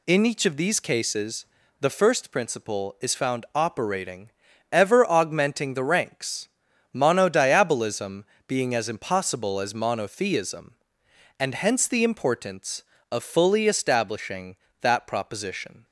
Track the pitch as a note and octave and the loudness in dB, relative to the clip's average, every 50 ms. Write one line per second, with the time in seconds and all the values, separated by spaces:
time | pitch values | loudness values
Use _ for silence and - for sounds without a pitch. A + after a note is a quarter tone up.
0 | _ - F3 G3 G#3+ A#3+ A3 - - F#3+ D3 C#3 E3+ G3+ A3 - - - C3+ A#2 | _ 4 4 4 4 2 0 0 -2 -2 0 0 -2 -2 -2 -4 -2 -2 -2 -2
1 | A2+ - - G#2+ G#2 A2 A#2 - - _ _ _ _ _ _ _ C#3 C3+ - - | -2 -2 -4 -4 -6 -6 -8 -12 -14 _ _ _ _ _ _ _ -4 -4 0 2
2 | G3+ A3+ B3+ - - - - C#3+ A#2 - - A2 _ - G#2+ G2 G2 G2 - _ | 2 2 2 0 -6 -6 -6 -6 -6 -6 -10 -12 _ -6 -6 -6 -6 -6 -8 _
3 | - B2+ - - C#3+ B2+ B2 A#2 - _ _ D3 D#3+ E3+ - - A#2+ G#2 G2 F#2+ | -6 -6 -4 -2 -2 -2 -2 -4 -8 _ _ 0 0 0 -2 -4 -4 -2 -2 -4
4 | F#2 F#2 F#2 F#2 G2+ A2+ _ _ _ _ _ _ _ _ - E3 G3 F#3+ A#3+ B3 | -6 -8 -12 -16 -18 -20 _ _ _ _ _ _ _ _ 4 4 6 6 6 6
5 | A#3+ - E3+ E3 E3 D#3 D#3 D#3 C#3+ C#3+ C#3+ - D3+ C3+ B2+ C3 C3 C#3 E3+ F3+ | 6 6 4 4 4 4 0 0 0 0 -2 -4 -6 -4 -4 -4 0 0 0 0
6 | A#2+ - _ _ - - - - - _ _ _ _ _ _ _ _ _ - B2 | 0 -4 _ _ -10 -10 -10 -10 -12 _ _ _ _ _ _ _ _ _ -2 2
7 | C#3 D#3 F3 F#3+ F#3+ F3+ D3 D#3+ C3+ C3 D3 F#3 G#3 E3 D3+ A#2+ A2+ G#2+ G#2 - | 4 4 6 6 4 4 4 4 4 6 6 4 4 4 2 0 0 -4 -4 -6
8 | G#2+ G2 G2 G2 G#2 _ _ _ _ - C3 C3 B2+ B2+ B2 A#2 G#2+ A2+ A2+ G2+ | -8 -10 -10 -14 -16 _ _ _ _ -4 -4 -2 -2 -2 -2 -4 -4 -4 -8 -10
9 | - - F3+ F#3+ F#3 - - B2+ G#2+ G2+ G2 G2 G2 G2+ G#2+ A2 A2+ A#2 A#2+ A2+ | -4 -2 -2 0 0 -2 -6 -4 -4 -4 -4 -4 -4 -6 -6 -4 -2 -2 -2 -2
10 | G#2 G2 - - F#3+ G3+ E3 A2+ F#2 - - E2+ D#2+ - _ _ _ _ _ _ | -6 -10 -6 -6 -2 -2 -2 -2 -2 -6 -12 -12 -16 -20 _ _ _ _ _ _
11 | _ _ _ _ _ _ _ _ C3+ C3+ B2+ - - G3+ B3+ B3+ - - B3+ A#3 | _ _ _ _ _ _ _ _ -4 -4 -4 0 0 0 2 2 0 0 2 2
12 | A3+ A#3 A3 - - C3+ A#2+ - - G2+ F#2+ F#2+ - - - - _ _ _ _ | 2 0 0 0 -2 -2 -2 -2 -6 -12 -12 -10 -12 -12 -12 -12 _ _ _ _
13 | _ _ - A#2+ - - - E3 F3 F#3 G3+ A3 G#3+ G#3+ G3+ - - D3+ C3 A#2 | _ _ -6 -6 -6 0 2 4 4 6 4 4 2 2 0 0 0 2 2 2
14 | G#2+ F#2+ A2 G2+ - - G2 F#2 F#2 F#2 F#2 _ _ _ _ _ - B2 A#2+ A2+ | 2 -2 -6 -10 -8 -10 -10 -10 -12 -14 -18 _ _ _ _ _ 0 2 2 0
15 | _ - - G#2 F#2+ _ - G2+ G#2 F#2+ - - - - - A2 _ _ | _ -6 -6 -6 -6 _ -8 -8 -8 -8 -8 -8 -12 -14 -16 -20 _ _